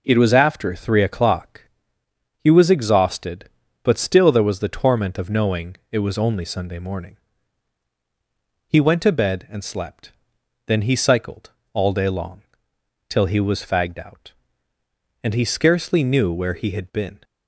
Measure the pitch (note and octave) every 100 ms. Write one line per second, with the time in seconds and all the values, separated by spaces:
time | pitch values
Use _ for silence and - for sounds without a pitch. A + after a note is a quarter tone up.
0 | - A#2 A#2 B2 D3+ - F#2+ F2+ - G#2+
1 | F#2+ - A#2 F2 - - _ _ _ _
2 | _ _ _ _ D3+ E3 E3+ F3 G#2+ G2+
3 | F#2 - F2+ F2+ - _ _ _ - A2+
4 | - F#3 F3+ A#2+ G#2 G2 G2+ - C3 A#2+
5 | G2 F#2 G#2+ G#2+ G#2 F2+ E2+ F#2 _ A2
6 | G2+ F#2+ A#2 G#2 E2+ - F2+ F2 F2+ F#2+
7 | F2 _ _ _ _ _ _ _ _ _
8 | _ _ _ _ _ _ _ D#3 D3 E3+
9 | G#3+ C#3 G2+ F#2+ - G#2 - G2 D#2+ _
10 | - _ _ _ _ _ - G#2+ G#2 C3
11 | - B2 - - - _ _ A2 G2 G2
12 | G2 F#2 F2 F#2+ _ _ _ _ _ _
13 | _ - F#2+ G#2 G2+ G2 - F2+ F2+ F2
14 | - - - _ _ _ _ _ _ _
15 | _ _ A#2 A2 A#2 - D#3+ F3 - F3
16 | C3 C3+ F#2+ E2+ F2+ F2 G#2+ G2 F2+ G#2+
17 | F#2+ - _ _